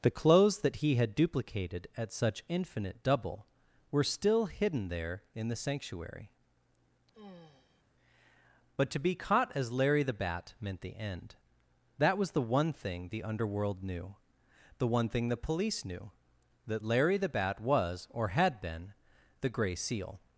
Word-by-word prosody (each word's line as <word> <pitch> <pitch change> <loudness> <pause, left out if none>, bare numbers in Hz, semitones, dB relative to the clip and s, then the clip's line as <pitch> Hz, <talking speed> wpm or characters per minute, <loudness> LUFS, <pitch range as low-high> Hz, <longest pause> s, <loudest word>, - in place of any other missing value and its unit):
The 120 - +6
clothes 185 - +7
that 145 -6 +1
he 150 -2 +3
had 120 -3 +2
duplicated 105 - -1
at 115 -4 -6
such 115 -2 -1
infinite 120 - -4
double 130 -5 0 0.5
were 145 0 +4
still 215 - +3
hidden 145 - -1
there 85 +2 -5
in 110 0 -5
the 120 - -2
Sanctuary. 115 -9 -7 2.4
But 135 0 +2
to 155 - -3
be 180 +5 +2
caught 240 +8 +2
as 130 -4 -2
Larry 140 +3 +4
the 130 -3 -1
Bat 90 -4 -5
meant 95 -4 -7
the 90 - -10
end. 100 -5 -9 0.6
That 155 +7 +5
was 195 -6 0
the 150 - +2
one 135 +7 +2
thing 90 -10 -7
the 110 +4 -7
underworld 105 -3 -2
knew, 95 +1 -8 0.6
the 125 - +1
one 115 0 +2
thing 120 +2 -1
the 120 - +1
police 170 - -2
knew 95 +3 -10 0.6
that 110 0 -4
Larry 135 - +4
the 195 -1 0
Bat 100 - -1
was, 95 -8 +1
or 115 -2 -2
had 185 - +3
been, 85 +2 -9 0.5
the 135 - 0
Gray 110 -6 -1
Seal. 95 0 -4
115 Hz, 155 wpm, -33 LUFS, 95-150 Hz, 2.4 s, clothes